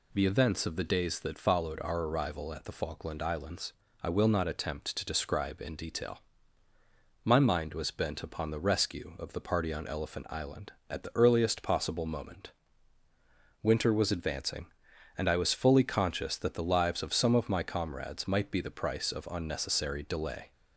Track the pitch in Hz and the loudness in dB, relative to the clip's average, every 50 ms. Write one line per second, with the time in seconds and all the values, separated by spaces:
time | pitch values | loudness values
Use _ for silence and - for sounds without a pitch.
0 | _ _ - 98 98 95 95 127 131 120 98 - - 87 80 90 87 - 95 92 | _ _ 0 2 2 4 4 4 4 4 2 0 -2 -2 -2 -2 0 0 2 0
1 | 90 87 - - - - 85 - - 104 92 90 82 80 78 - - - 85 85 | 2 0 -4 -4 -6 -8 -8 0 2 4 4 4 2 -2 -6 -6 -4 -2 -2 -2
2 | 82 78 80 80 80 - 78 76 73 78 80 82 - - - - - 80 78 - | -2 0 -2 -2 -2 -2 -6 -6 -8 -8 -8 -8 -10 -12 -6 -4 -6 -6 -6 -8
3 | - 82 78 76 76 82 85 78 76 80 85 - - - _ _ _ _ _ _ | -6 -6 -4 -2 -2 -2 -2 -2 -4 -8 -10 -10 -10 -12 _ _ _ _ _ _
4 | - 85 87 98 107 113 107 98 90 82 78 - - 85 73 71 _ - - - | -4 0 2 4 4 6 4 4 2 0 -2 -4 -4 -6 -6 -6 _ -8 -8 -6
5 | - - 71 - - - 87 76 69 67 - - - - 80 - 82 80 - - | -6 -4 -4 -4 0 0 0 0 0 -2 -6 -8 -10 -10 -8 -8 -8 -8 -6 -8
6 | - 50 50 - _ _ _ _ _ _ _ _ _ _ _ _ _ _ _ _ | -8 -8 -10 -12 _ _ _ _ _ _ _ _ _ _ _ _ _ _ _ _
7 | _ _ _ _ _ 110 117 139 143 113 90 82 80 78 85 82 78 - - - | _ _ _ _ _ 6 6 8 8 6 4 2 0 -2 -4 -4 -4 -4 -2 -2
8 | 87 76 73 - - 80 - - 80 78 76 76 82 101 95 - - - - - | -4 -4 -2 -6 -8 -8 -6 -6 -4 -4 -4 0 2 2 2 2 0 -2 -4 -10
9 | - - 82 - 82 80 - - - - 90 87 82 80 78 76 73 73 71 76 | -10 -10 -10 -10 -12 -8 -8 -10 -2 0 0 0 0 -2 -4 -4 -4 -4 -4 -4
10 | 78 - - - 71 - - 78 76 71 - - 101 - - _ _ _ 71 73 | -6 -6 -6 -10 -10 -8 -8 -8 -8 -8 -10 -12 -14 -16 -18 _ _ _ -10 -8
11 | - - _ 104 117 120 120 117 117 110 - - - - 92 87 - - 82 85 | -8 -6 _ 6 6 6 6 6 2 2 -2 -4 0 0 0 0 0 -2 -4 -4
12 | 80 80 76 73 69 - - - - - _ _ _ _ _ _ _ _ _ _ | -4 -4 -4 -6 -8 -10 -14 -16 -18 -20 _ _ _ _ _ _ _ _ _ _
13 | _ _ _ _ _ _ _ _ _ _ _ _ - 107 113 113 - 120 107 107 | _ _ _ _ _ _ _ _ _ _ _ _ 4 4 4 6 6 4 4 4
14 | 107 - 101 87 - - 69 67 - - - - 85 - _ _ _ _ - - | 4 2 0 0 -2 -4 -4 -2 -6 -6 -8 -8 -10 -12 _ _ _ _ -20 -20
15 | - - _ - 95 92 85 87 87 - - - - 131 135 135 131 131 - 107 | -20 -12 _ 0 2 2 2 2 2 0 -2 4 6 8 8 8 6 4 2 2
16 | 95 87 - - - 67 - - - 85 - - 82 85 90 90 87 87 87 - | 2 2 0 -2 -6 -6 -6 -2 -2 -2 -2 -2 0 2 4 4 4 2 0 -2
17 | - 82 - - - 117 120 120 110 - 98 87 82 - - 87 82 80 69 65 | -4 -2 -2 2 4 4 4 4 2 2 0 0 0 -2 -2 -4 -4 -4 -6 -8
18 | - - 73 - - - 95 104 98 - - 90 80 - - - - 82 67 - | -8 -8 -8 -6 -2 0 0 0 0 0 -2 -2 -2 -2 -6 -4 -4 -4 -2 -2
19 | - - 73 76 - - 87 87 82 78 76 - - - - - - 71 71 71 | -4 -4 -4 -6 -8 -6 -6 -6 -4 -4 -4 -4 -4 -2 -2 -2 -2 -2 -4 -6
20 | 71 - 87 78 78 73 60 - - - _ _ _ _ _ | -4 -4 -4 -2 -2 -4 -6 -8 -12 -18 _ _ _ _ _